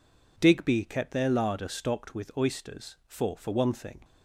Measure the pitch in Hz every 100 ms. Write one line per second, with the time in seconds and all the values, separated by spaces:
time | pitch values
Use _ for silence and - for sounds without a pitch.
0 | _ _ _ - 165 165 - 117 107 131
1 | 123 131 131 123 110 95 95 - 123 120
2 | - 110 - - 131 - - - - -
3 | _ - 110 85 - 107 123 117 101 95
4 | - _